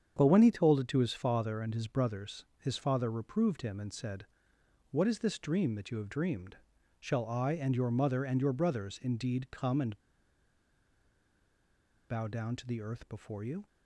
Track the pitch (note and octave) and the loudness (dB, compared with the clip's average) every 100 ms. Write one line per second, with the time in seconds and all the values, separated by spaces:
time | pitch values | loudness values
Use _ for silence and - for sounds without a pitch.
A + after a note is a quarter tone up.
0 | _ - C#3 G3 A#3 - D#3+ C#3 B2+ C3+ | _ 4 8 10 8 8 4 4 2 2
1 | A#2+ - B2+ A#2 A2 G#2+ A2 A2+ A2 - | 2 0 -2 0 -2 -4 -4 -4 -2 0
2 | B2 G2+ G2+ - - _ C#3 - C#3+ C3 | 0 -2 -10 -14 -20 _ -6 -4 -2 0
3 | A#2+ A2+ A2 G#3+ A3+ D3+ A2+ G2 G2+ - | 0 -4 -4 0 0 0 -6 -6 -8 -8
4 | A2 G2 - _ _ _ _ _ _ C3+ | -8 -8 -12 _ _ _ _ _ _ 0
5 | G#3 A3 A3 - - F3+ D#3 G#2+ F#2+ A2+ | 2 2 -2 -4 -2 0 0 -2 -6 -8
6 | G#2 C#3+ F3+ G#2 F#2 - _ _ _ _ | -4 -2 -2 -4 -8 -20 _ _ _ _
7 | - C3+ A2 A#2+ C3 E3 C3+ B2 B2 A#2+ | -4 -2 -2 -2 -2 0 0 0 2 2
8 | C#3+ B2+ C3+ C3 C#3 B2+ F3 B2 G2 - | 2 0 0 0 0 2 0 0 -6 -6
9 | B2+ A2+ B2 B2 C3+ - B2+ C#3 A#2+ G#2 | -4 -2 0 -2 -4 -6 -2 0 -2 -6
10 | _ _ _ _ _ _ _ _ _ _ | _ _ _ _ _ _ _ _ _ _
11 | _ _ _ _ _ _ _ _ _ _ | _ _ _ _ _ _ _ _ _ _
12 | _ A#2 A2 A#2 A2 B2 B2 A#2 G#2 A#2+ | _ -6 -4 -4 -4 -6 -4 -6 -6 -8
13 | - A2 - G#2 A2 F3 G3+ _ | -10 -14 -10 -8 -6 -8 -12 _